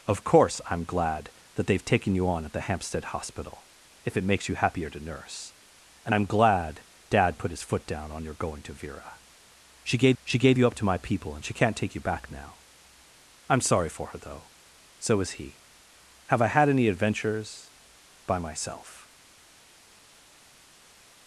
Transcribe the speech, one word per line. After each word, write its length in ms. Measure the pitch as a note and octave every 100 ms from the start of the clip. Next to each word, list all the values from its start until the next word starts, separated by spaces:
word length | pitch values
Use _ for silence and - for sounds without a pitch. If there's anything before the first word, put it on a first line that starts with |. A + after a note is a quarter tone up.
| -
Of 160 | G2+
course 380 | - E3 A2+ -
I'm 180 | - E2+
glad 480 | E2 F2+ D#2+ D#2 C#2+ - -
that 120 | - F#2+
they've 180 | F#2+
taken 300 | - A#2+ A2
you 120 | F#2 F2+
on 180 | E2+
at 80 | D#2
the 80 | D#2+
Hampstead 440 | - F2+ - -
Hospital, 640 | - - - - D#2 - - - - -
if 140 | - A2
it 60 |
makes 260 | F#2+ G2 -
you 60 |
happier 340 | F2+ G2 - D#2
to 100 | -
nurse. 540 | D#2 C#2+ - - - - - - - -
And 120 | -
I'm 120 | G#2
glad 600 | G2 G#2 A2+ F#2+ D#2+ D2 - - -
Dad 280 | G#2+ F2+ E2+
put 120 | F#2
his 120 | E2+
foot 240 | - G2 -
down 260 | D#2 D2+
on 100 | D2+
your 120 | D#2+
going 280 | D2+ E2+ D2
to 120 | -
Vera. 460 | C#2+ D2 C2+ - - - - - - - -
She 160 | - B2
gave 180 | C3 B2+
she 160 | - A#2+
gave 180 | C3 B2+
you 100 | A#2+
up 80 | -
to 80 |
my 140 | G2+ F2+
people 360 | - G2 -
and 100 | D2
she 100 | -
can't 220 | - A#2+ -
take 180 | G2
you 60 | E2
back 300 | - D#2+ -
now. 300 | C#2 C#2+ - - - - - - - - - -
I'm 140 | C3
sorry 260 | - G#2 D#2+
for 200 | - D2
her 100 | -
though; 320 | - C#2+ - - - - - -
so 220 | - G#2+
is 120 | F#2
he. 300 | - C#2 - - - - - - - -
Have 160 | B2
I 60 | A2
had 200 | D3+ D3
any 180 | C3+ A#2
adventures 840 | F2+ G#2+ G#2 A2 G#2+ G#2+ - - - - - - - -
"by 120 | F2+
myself"? 680 | G#2+ - - - - - - - - - - - - - - - - - - - - - - - - - - -